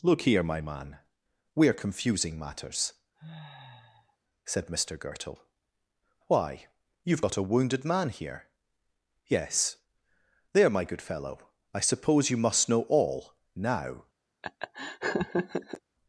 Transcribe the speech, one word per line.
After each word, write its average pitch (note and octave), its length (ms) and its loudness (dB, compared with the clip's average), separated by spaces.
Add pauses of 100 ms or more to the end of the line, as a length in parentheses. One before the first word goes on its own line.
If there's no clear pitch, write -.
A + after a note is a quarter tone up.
"Look E3+ 180 4
here, G#2 200 6
my D#2+ 200 -2
man, C#2+ 360 -10 (560)
we D#3 160 6
are - 140 -2
confusing F#2 560 -2
matters," - 540 -6 (1500)
said F2+ 240 -4
Mister E2 260 -4
Girtle. - 440 -12 (840)
"Why, E2 420 0 (360)
you've D#3+ 220 2
got F#2+ 120 0
a F#2+ 120 0
wounded B2+ 360 2
man E3+ 260 -2
here?" C#2+ 360 -10 (800)
"Yes. - 520 -2 (760)
There, F#3+ 180 8
my F#2+ 140 2
good - 180 -8
fellow, C#2 480 -10 (240)
I G2+ 60 -2
suppose C#3+ 500 4
you B2+ 80 2
must A2+ 320 2
know A#2 120 4
all, D2+ 520 0 (220)
now." E2+ 480 -4 (2000)